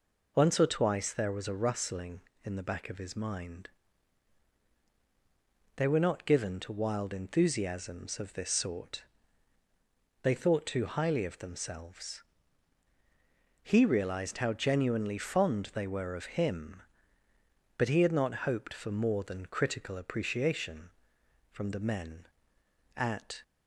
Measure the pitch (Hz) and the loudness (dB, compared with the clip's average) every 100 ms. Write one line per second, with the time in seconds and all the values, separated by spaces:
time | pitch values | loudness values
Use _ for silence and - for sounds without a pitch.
0 | _ _ _ - 160 - 160 - 110 101 | _ _ _ 4 4 6 4 4 2 2
1 | - - 104 101 101 98 120 - - 90 | -2 0 0 0 -4 0 0 0 -4 -6
2 | 87 87 _ _ 107 95 95 90 - 92 | -6 -12 _ _ -6 -4 -4 -6 -6 -10
3 | 90 107 107 95 87 87 - _ _ _ | -8 -6 -4 -6 -8 -12 -16 _ _ _
4 | _ _ _ _ _ _ _ _ _ _ | _ _ _ _ _ _ _ _ _ _
5 | _ _ _ _ _ _ _ - 139 156 | _ _ _ _ _ _ _ 0 2 4
6 | 175 151 - 147 101 92 - 107 110 104 | 2 0 4 4 4 -4 -6 -2 0 0
7 | 101 98 92 165 170 139 92 90 - 87 | -2 -4 0 2 4 2 -2 -4 -8 -12
8 | 92 - 101 - 92 - 98 87 - - | -10 -8 -6 -6 -2 -2 -2 -6 -10 -14
9 | - _ _ _ _ _ _ _ _ _ | -16 _ _ _ _ _ _ _ _ _
10 | _ _ 131 127 180 156 - 131 92 - | _ _ 0 2 4 2 2 -2 -2 0
11 | 165 143 90 - 92 90 - 82 85 - | 0 0 -2 -6 -12 -8 -8 -10 -12 -14
12 | - - _ _ _ _ _ _ _ _ | -12 -14 _ _ _ _ _ _ _ _
13 | _ _ _ _ _ _ - 214 247 113 | _ _ _ _ _ _ 4 6 8 6
14 | 95 92 95 - 120 107 139 139 131 113 | 2 -2 -4 -2 -2 0 2 4 4 2
15 | 104 101 - 185 196 107 95 110 98 98 | -2 -4 0 2 4 2 -2 -4 -4 -4
16 | 92 87 - - 165 87 78 92 - _ | -4 -6 -4 0 0 0 -8 -16 -20 _
17 | _ _ _ _ _ _ _ - 120 156 | _ _ _ _ _ _ _ -2 4 6
18 | 175 160 131 117 - 113 - - 113 104 | 6 4 2 0 -2 -2 -4 -10 -4 0
19 | 113 104 98 92 92 - 135 - - 92 | 2 0 -2 -8 -6 0 0 0 -8 -10
20 | 87 113 - 120 147 151 - 78 87 _ | -6 -4 -2 0 0 -2 -8 -10 -16 _
21 | _ _ _ _ _ - 104 98 107 104 | _ _ _ _ _ -6 -4 -2 -2 -2
22 | 82 82 - _ _ _ _ _ _ - | -6 -12 -18 _ _ _ _ _ _ -4
23 | 120 107 - - - _ | -2 -2 -8 -16 -16 _